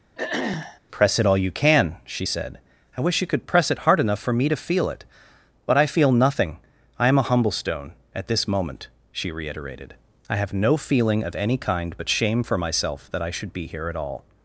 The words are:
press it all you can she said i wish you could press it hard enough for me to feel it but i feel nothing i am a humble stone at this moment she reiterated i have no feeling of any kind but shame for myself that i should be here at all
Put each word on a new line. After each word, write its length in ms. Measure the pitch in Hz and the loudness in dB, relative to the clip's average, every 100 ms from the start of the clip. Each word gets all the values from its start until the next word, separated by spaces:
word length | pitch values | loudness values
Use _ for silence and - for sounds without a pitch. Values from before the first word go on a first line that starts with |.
| _ - - - 226 165 - - _ | _ -10 -6 -4 -4 -4 -8 -18 _
press 280 | - 104 - | 2 2 4
it 80 | 104 | 4
all 100 | 98 | 4
you 140 | 95 | 2
can 460 | - 151 151 87 80 | 0 4 4 2 -4
she 220 | - - | -12 -8
said 360 | 95 82 73 - _ _ _ - | -6 -4 -8 -12 _ _ _ -4
i 40 | |
wish 200 | 156 - | -2 -2
you 60 | 190 | -2
could 200 | 131 - | -2 2
press 240 | 180 - | 2 2
it 100 | 147 | 0
hard 200 | - 185 | 2 2
enough 200 | 113 104 | 2 0
for 140 | - | 0
me 160 | 120 143 | 0 0
to 80 | 151 | -2
feel 340 | - 180 98 | -2 -2 -2
it 140 | - - _ - _ _ _ - | -6 -14 _ -20 _ _ _ 0
but 120 | 131 | 2
i 80 | 151 | 4
feel 260 | 170 143 | 4 6
nothing 460 | 120 135 - 87 - _ _ _ - | 6 4 2 -2 -4 _ _ _ 0
i 100 | 123 | 4
am 100 | 139 | 4
a 40 | |
humble 280 | 123 123 110 | 4 2 2
stone 400 | - 95 78 71 - _ | -2 -4 -6 -8 -16 _
at 140 | - - | -10 -2
this 180 | 113 - | -2 0
moment 420 | 98 82 62 - _ _ | -2 -2 -8 -16 _ _
she 200 | - 95 | -8 -8
reiterated 600 | 80 76 76 69 64 67 - _ _ - | -6 -6 -8 -10 -12 -16 -18 _ _ -6
i 80 | 104 | -4
have 180 | 101 | -2
no 220 | 98 107 151 | 0 2 2
feeling 480 | - 135 110 107 | 2 2 2 0
of 100 | 87 | -2
any 240 | 82 104 127 | -4 -2 -2
kind 360 | - 87 85 - | -2 -2 -4 -6
but 120 | 87 | -4
shame 360 | - 110 117 | 0 0 0
for 140 | 117 92 | 0 -2
myself 520 | 85 78 80 71 - | 0 -2 -4 -6 -8
that 100 | 87 | -6
i 80 | 85 | -4
should 240 | - 98 | -6 -8
be 120 | 90 80 | -8 -8
here 220 | 80 82 | -6 -6
at 80 | 82 | -6
all 300 | 71 64 _ _ | -6 -8 _ _